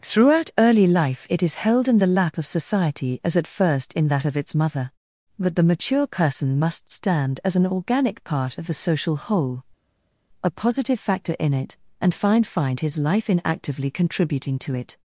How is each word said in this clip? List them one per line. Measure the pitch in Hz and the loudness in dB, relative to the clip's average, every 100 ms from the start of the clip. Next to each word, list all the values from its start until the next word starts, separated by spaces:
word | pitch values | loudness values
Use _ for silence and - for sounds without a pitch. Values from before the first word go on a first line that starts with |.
Throughout | - 214 254 320 320 - | 0 4 6 4 0 2
early | 233 226 185 | 4 6 6
life | 175 143 131 - | 4 2 -2 -4
it | 180 | 0
is | 170 - | 0 0
held | 214 240 254 | 0 2 4
in | 226 | 4
the | 185 | 4
lap | 185 170 - | 2 0 -2
of | 151 | -4
society | 165 - 202 165 - 127 127 | -2 0 0 0 -2 -4 -2
as | 180 170 | 0 -2
at | - | -2
first | - 185 139 - | -2 0 0 -2
in | - 151 | -2 0
that | 143 | 0
of | 143 | -2
its | 139 139 | -4 -4
mother. | 151 156 139 127 _ _ _ _ - | -2 -2 -2 -8 _ _ _ _ -4
But | 185 | -2
the | 170 170 | 2 2
mature | 175 - 277 285 | 2 0 0 -2
person | - 156 - 135 139 | 0 0 0 -2 0
must | 165 - - | 0 -4 -6
stand | - 202 165 135 131 | -4 -2 0 -2 -2
as | 196 | -2
an | 185 185 | 0 0
organic | 185 - 254 254 226 | -2 -2 0 0 -4
part | - 143 131 - | -4 -2 -2 -6
of | 170 | -6
the | |
social | 156 - 156 - | -2 0 0 -2
whole, | 151 - 202 131 127 _ _ _ _ _ _ _ _ | -4 -2 -2 0 -6 _ _ _ _ _ _ _ _
a | 180 | -6
positive | - 233 247 262 247 | -2 -2 -2 -2 -2
factor | - 190 - - | -2 -2 -4 -2
in | 151 | 0
it, | 135 131 - - - | 0 -4 -12 -20 -2
and | 180 | -2
find | - 202 226 220 | 0 2 2 2
find | - 135 127 | -2 -2 -2
his | 156 156 | -2 -2
life | 147 202 - | 0 0 0
in | 175 - | 0 0
actively | 160 - 139 135 | -4 -6 -4 -6
contributing | - 175 - 165 135 - 131 | -2 -2 0 -2 -2 -4 -6
to | - | -4
it. | 127 120 - _ | -6 -8 -16 _